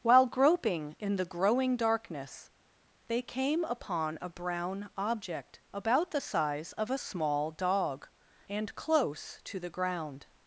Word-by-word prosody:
While 255 +2 +10
groping 240 - +3
in 200 -1 -1
the 185 - 0
growing 215 +9 +3
darkness, 225 - -2 0.6
they 235 +1 +1
came 265 +6 0
upon 165 - -2
a 180 - -5
brown 180 +3 -4
object 205 -3 -3
about 235 - +2
the 290 -2 0
size 150 -3 -1
of 215 +2 -2
a 265 - +1
small 155 - -1
dog 180 -4 0 0.4
and 205 +1 -4
close 295 - 0
to 190 - -5
the 175 -1 -7
ground. 170 -7 -3
195 Hz, 140 wpm, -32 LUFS, 170-240 Hz, 0.6 s, While